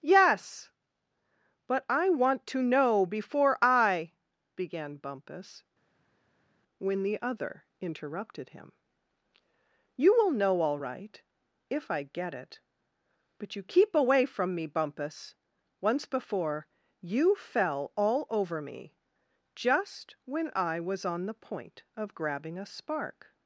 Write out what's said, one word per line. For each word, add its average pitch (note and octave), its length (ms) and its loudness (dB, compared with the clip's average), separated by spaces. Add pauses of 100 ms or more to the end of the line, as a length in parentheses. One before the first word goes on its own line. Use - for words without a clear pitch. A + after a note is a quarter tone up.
yes E4+ 680 4 (960)
"But B3+ 200 -2
I D#4+ 220 2
want C4 380 2
to C4 140 -2
know B3 440 4
before B3 560 0
I" G#3+ 500 4 (440)
began D#3 420 -8
Bumpus, C#3+ 680 -14 (1160)
when G3 240 -2
the G3+ 200 -2
other - 420 -8 (160)
interrupted D#3+ 680 -10
him. - 240 -20 (1200)
"You E4+ 200 6
will G#4 160 4
know G3 300 2
all D3 180 0
right, C#3+ 440 -12 (480)
if C#4+ 220 -4
I D3+ 120 -2
get E3+ 300 -8
it. C3 280 -16 (800)
But - 160 -12
you G3 80 -8
keep G4 320 4
away C4+ 300 4
from F#3 300 -4
me, E3 120 -4
Bumpus. D3+ 680 -4 (460)
Once A#3+ 260 0
before, E3 600 -4 (340)
you C4+ 340 2
fell D#3 600 -2
all A3 360 0
over F3 300 -2
me, B2+ 340 -14 (600)
just - 600 -2 (100)
when D4+ 300 -6
I E3+ 240 -2
was F3+ 260 -6
on F3 220 -4
the A3 80 -8
point - 480 -14 (120)
of G#3+ 200 -10
grabbing D#3 420 -6
a G3 80 -10
spark. - 720 -10 (100)